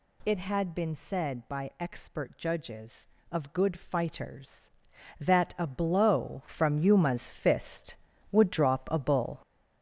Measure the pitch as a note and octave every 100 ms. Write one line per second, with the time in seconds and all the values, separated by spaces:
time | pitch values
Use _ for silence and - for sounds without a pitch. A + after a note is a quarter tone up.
0 | _ _ - G3+ F#3 G3+ F#3 E3 E3 D#3
1 | - F#3+ D3+ B2+ - C#3 C#3 _ F3 -
2 | - - C#3 - E3 E3 - A2 A2+ -
3 | - _ _ E3 C#3 - G3 F3 - F3
4 | E3+ - C3+ C3+ C3+ - - _ _ -
5 | - - C#3+ F3+ F3 - E3 C3 E3 F#3
6 | G#3+ C#3+ - C3 - - D#3 D3 F3 G3+
7 | D3+ B2 - - - C3 - - - -
8 | _ _ _ G3+ G3+ - C#3 C3 - D#3
9 | C3+ C3+ A#2 - _ _ _ _